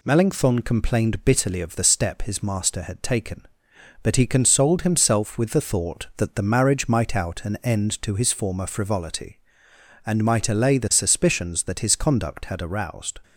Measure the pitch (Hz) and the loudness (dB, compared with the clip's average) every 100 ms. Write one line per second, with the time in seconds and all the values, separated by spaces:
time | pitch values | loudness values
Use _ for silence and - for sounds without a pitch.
0 | 127 151 190 - 131 123 - 113 - 120 | 4 4 4 2 2 2 0 2 2 2
1 | 113 101 - 131 104 92 85 - 90 - | 2 2 2 2 0 -4 -6 0 2 2
2 | 107 - - 98 104 95 - - 82 85 | 0 -2 -6 -4 -4 -2 -4 -4 -10 -8
3 | - 120 - - - _ _ - - - | -2 -2 -2 -14 -16 _ _ -20 -20 -4
4 | 113 120 123 135 120 - 139 180 180 175 | 0 2 4 4 4 4 4 2 2 2
5 | - 104 107 - 113 156 - 98 85 - | 2 2 0 -4 0 0 0 -4 -4 -8
6 | - - 101 - 101 120 131 139 - 117 | -14 -4 -4 0 2 4 4 2 2 0
7 | 113 101 85 - 107 104 - 110 104 - | 2 0 -2 -6 -6 -4 -2 0 0 -4
8 | - 101 123 - 101 92 92 - 101 101 | -4 -2 -2 -2 -4 -4 -6 -6 -2 -4
9 | 80 - - - _ _ _ - - - | -4 -10 -12 -18 _ _ _ -20 -20 -12
10 | - 110 110 113 - 104 131 135 110 - | -2 0 2 2 0 0 2 2 2 0
11 | 95 - 175 - 87 82 - 90 107 - | 2 2 2 0 -4 -6 -6 -6 -2 0
12 | 160 127 80 - - 95 85 101 87 - | 2 0 -2 -10 -10 -8 -6 -6 -8 -10
13 | - - _ | -14 -14 _